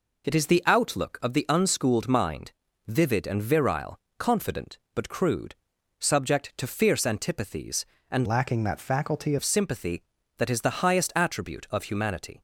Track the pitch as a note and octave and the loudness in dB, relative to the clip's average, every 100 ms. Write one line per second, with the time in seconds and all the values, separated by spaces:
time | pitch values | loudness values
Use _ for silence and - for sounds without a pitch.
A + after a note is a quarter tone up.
0 | _ _ - D#3 C#3+ F3 - G#3 - G2 | _ _ 0 0 4 4 6 4 2 -2
1 | E2 - C3 C3+ - D#3+ F#3+ - C3+ A#2 | -4 -2 0 0 2 2 2 2 2 2
2 | G#2+ B2+ F2 C#2 - _ _ _ - A2+ | 2 2 0 -4 -12 _ _ _ -4 0
3 | E3 G#2 - G2+ G#2+ D#3 A#2+ D#2 G1+ - | 2 2 0 -2 2 2 2 0 -4 -14
4 | _ _ - A#3 - D2 B1 - _ - | _ _ 0 0 0 -6 -10 -16 _ -6
5 | - - F3+ F2+ G1+ - _ _ _ _ | -6 0 0 0 -4 -16 _ _ _ _
6 | - D3 C3 C#3+ - - B2+ - A3 C#3+ | 0 0 2 -2 -2 -8 -8 2 2 4
7 | B2+ G#2 - - G#2 D#2 A#1 - - _ | 0 -2 -4 -4 -6 -8 -6 -6 -8 _
8 | _ B2+ A2+ A#2 C3+ A#2 G#2+ - - C3+ | _ -2 2 2 2 0 0 -2 -2 -2
9 | D3+ D3+ D3+ C#3+ - G#3+ G3 C3+ F2+ F2 | 0 -2 0 0 0 0 0 -4 -4 -6
10 | _ _ _ _ A#2 A#2+ C3 - F3+ F#3 | _ _ _ _ -2 0 -2 0 2 2
11 | E3+ E3 E3+ - F2 D2 - G#2 - G2+ | 0 0 -2 -2 -8 -10 -6 -6 -4 -2
12 | G#2+ F2+ - - | -2 -4 -10 -16